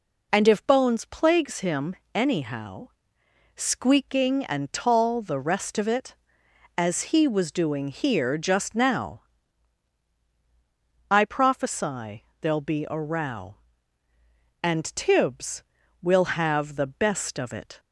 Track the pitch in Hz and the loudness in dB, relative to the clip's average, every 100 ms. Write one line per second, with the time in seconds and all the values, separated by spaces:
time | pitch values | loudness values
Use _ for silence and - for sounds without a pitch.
0 | _ _ _ 208 214 208 - 269 254 226 | _ _ _ 4 6 4 4 4 4 0
1 | - - 320 349 285 - 185 143 151 180 | -6 0 2 2 0 -6 -4 -2 -4 -8
2 | _ 196 262 208 117 117 107 95 254 _ | _ -2 0 -2 -4 -8 -10 -14 -16 _
3 | _ _ _ _ _ - - - 247 277 | _ _ _ _ _ -8 -6 0 4 4
4 | - 269 262 269 - 143 143 - 240 226 | 2 -2 0 -2 -2 -4 -4 -2 2 4
5 | 233 233 196 139 139 190 - - 208 247 | 2 -2 -4 -4 -2 -2 -2 -4 -2 -4
6 | - _ _ _ _ _ _ - 175 170 | -6 _ _ _ _ _ _ -2 0 -2
7 | - 320 302 196 165 - 160 143 139 - | 0 2 4 2 -2 0 0 -2 -4 -2
8 | 294 202 123 151 160 190 - 220 262 190 | 0 2 0 -2 0 0 0 0 0 0
9 | 90 104 _ _ _ _ _ _ _ _ | -6 -12 _ _ _ _ _ _ _ _
10 | _ _ _ _ _ _ _ _ _ _ | _ _ _ _ _ _ _ _ _ _
11 | _ 202 208 - 262 262 254 - 165 131 | _ 2 2 2 2 2 -4 -4 -6 -6
12 | 110 104 _ _ 160 156 143 151 147 156 | -10 -12 _ _ -2 -2 -2 -4 -4 -6
13 | 151 165 147 110 92 101 _ _ _ _ | -4 -4 -4 -6 -12 -18 _ _ _ _
14 | _ _ _ _ _ _ 175 160 151 - | _ _ _ _ _ _ -2 -2 -4 -4
15 | - 381 170 123 - - _ _ _ _ | 2 4 2 -2 -12 -12 _ _ _ _
16 | 175 185 175 165 160 151 147 147 135 - | 2 4 4 0 0 0 -2 -4 -4 0
17 | 214 196 - - 123 107 - - _ | -2 -2 -6 -8 -8 -10 -12 -20 _